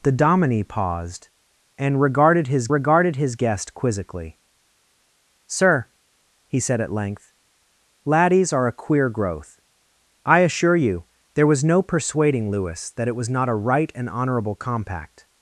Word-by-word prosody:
The 140 - +3
dominie 150 - +3
paused, 85 -4 -7 0.5
and 140 0 0
regarded 150 +3 +4
his 130 -3 -1
regarded 155 +3 +3
his 135 -4 -2
guest 115 -5 -3
quizzically. 90 -9 -6 1.1
"Sir," 175 -10 +2 0.6
he 130 - -2
said 120 -1 -1
at 110 - -6
length, 105 -1 -7 0.7
"laddies 175 +3 +4
are 130 -3 +1
a - - -2
queer 140 +1 0
growth; 95 - -6 0.7
I 165 +5 +7
assure 175 0 +3
you 95 - -1 0.3
there 150 0 +5
was 150 -1 +3
no 170 +4 +4
persuading 150 - 0
Lewis 90 -4 -6
that 120 -1 -5
it 120 - -3
was 120 -1 -5
not 130 0 -1
a 120 - 0
right 130 +9 0
and 125 -1 -7
honorable 120 -4 -3
compact." 100 -10 -8
130 Hz, 145 wpm, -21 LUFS, 105-150 Hz, 1.1 s, I